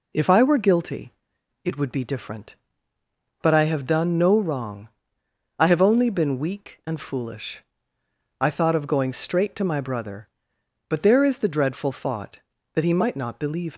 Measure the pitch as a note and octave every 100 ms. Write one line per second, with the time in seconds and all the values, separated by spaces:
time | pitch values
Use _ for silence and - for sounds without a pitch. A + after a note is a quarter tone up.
0 | _ D#3 D3+ F#3+ C4 D4 G3+ F3 - C#3+
1 | A#2+ _ _ _ _ _ - C#3 C#3 C#3+
2 | A#2+ C3+ - A2 - _ _ _ _ _
3 | _ _ _ _ D#3+ D#3 D#3 D#3 C3+ D#3+
4 | F3 E3+ F3 G#3+ F3+ C3+ A2+ G2+ G#2 _
5 | _ _ _ _ _ - E3 E3+ G3 A#3
6 | B3 F3+ D3 B2+ D#3 G3+ - - - D#3
7 | - C3 A#2 G#2+ - - _ _ _ _
8 | _ _ _ _ C#3+ D3 E3 D#3+ C#3+ C#3
9 | C3 B2+ - F3+ G3+ - G3 D3 C3 B2
10 | G#2+ G2+ - _ _ _ _ _ _ D3+
11 | G3+ B3+ C#4+ B3+ G3+ D3+ C3+ C3 C#3+ -
12 | C#3+ A2+ G2 - _ _ _ - E3+ F3
13 | A3+ C#3 A#2+ - D3 E3 E3+